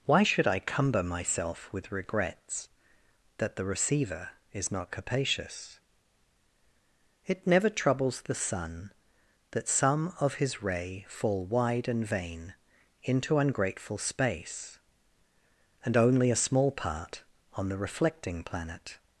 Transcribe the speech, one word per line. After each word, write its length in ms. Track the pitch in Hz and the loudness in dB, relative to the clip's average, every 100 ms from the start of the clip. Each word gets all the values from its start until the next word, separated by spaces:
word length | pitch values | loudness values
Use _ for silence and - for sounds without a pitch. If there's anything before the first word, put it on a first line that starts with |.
Why 180 | - 160 | 6 6
should 240 | 208 - 131 | 6 4 2
I 120 | 95 | 2
cumber 440 | - - 139 110 | -2 0 2 2
myself 640 | 87 87 90 - 85 85 - | 0 -2 -2 -2 -2 -6 -8
with 200 | 98 - | -10 -6
regrets 760 | 98 92 107 85 - _ - - _ _ _ _ _ _ - | -8 -2 0 0 -4 _ -12 -12 _ _ _ _ _ _ -4
that 180 | 107 | -4
the 100 | - | -2
receiver 640 | 98 95 - 147 117 82 90 - _ | -4 -2 0 0 0 -4 -10 -18 _
is 200 | 104 - | -6 -4
not 200 | 98 87 | -4 -6
capacious? 880 | - - 127 135 - 82 - - - _ _ _ _ _ _ _ _ _ _ _ _ _ _ - | -10 -4 -2 0 -2 -4 -14 -16 -20 _ _ _ _ _ _ _ _ _ _ _ _ _ _ -4
It 180 | 185 | 0
never 240 | - 180 208 | 6 6 6
troubles 520 | - - 131 135 - | 2 2 4 0 -2
the 140 | - | -6
sun 560 | 123 - 98 82 82 98 _ _ _ _ _ _ | -4 -2 -4 -4 -8 -12 _ _ _ _ _ _
that 160 | 117 - | -4 0
some 460 | - 135 151 165 - | 2 4 2 -2 0
of 160 | 143 | -2
his 280 | - 139 - | 0 -2 -2
ray 420 | 101 90 90 95 - | -4 -4 -6 -10 -12
fall 380 | - 113 98 | -4 -2 -2
wide 420 | 92 120 120 120 123 | 0 0 2 0 0
and 180 | 117 | -2
vain 500 | 107 104 85 82 85 - _ _ _ _ | -2 -4 -4 -10 -14 -18 _ _ _ _
into 340 | - 127 - 156 | 0 0 2 2
ungrateful 600 | 143 120 95 - - 104 | 2 2 -2 -4 -8 -6
space, 800 | - - 127 92 - - - - _ _ _ _ _ _ _ _ _ _ | -6 0 0 -2 -10 -14 -14 -18 _ _ _ _ _ _ _ _ _ _
and 100 | - | 2
only 360 | 120 120 131 127 | 6 6 6 4
a 40 | |
small 360 | 113 - 131 135 | 4 2 4 2
part 520 | - 87 78 - - - _ _ | 0 -6 -6 -10 -16 -20 _ _
on 160 | - 98 | -4 -4
the 80 | 98 | -2
reflecting 680 | 98 - 160 - - 85 | -6 0 0 0 -8 -8
planet. 540 | - 90 82 85 - - _ _ | -6 -8 -8 -12 -16 -20 _ _